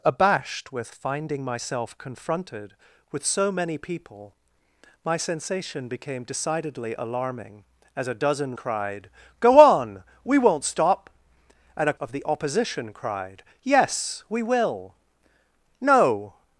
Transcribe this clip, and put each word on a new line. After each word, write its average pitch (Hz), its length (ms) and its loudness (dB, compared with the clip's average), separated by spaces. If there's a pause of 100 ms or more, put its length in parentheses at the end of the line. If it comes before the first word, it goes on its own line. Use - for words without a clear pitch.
Abashed - 680 2
with 120 180 -6
finding 143 540 -6
myself 123 540 -6
confronted 127 760 -8 (380)
with 143 140 -8
so 202 260 0
many 175 260 -2
people, 104 560 -12 (720)
my 165 120 0
sensation 160 720 -6
became 123 360 -8
decidedly 139 720 -6
alarming 117 680 -8 (320)
as 131 120 -4
a 123 80 -4
dozen 135 420 -2
cried, 101 560 -6 (320)
"Go 254 180 8
on! 139 460 8 (200)
we 285 140 2
won't 190 260 4
stop!" - 460 0 (680)
and 151 120 0
a 147 60 0
of 117 180 -10
the 139 140 -8
opposition 147 680 -4
cried, 95 500 -8 (200)
"Yes, - 680 0
we 226 140 -2
will!" 175 520 -2 (840)
"No!" 143 540 4 (240)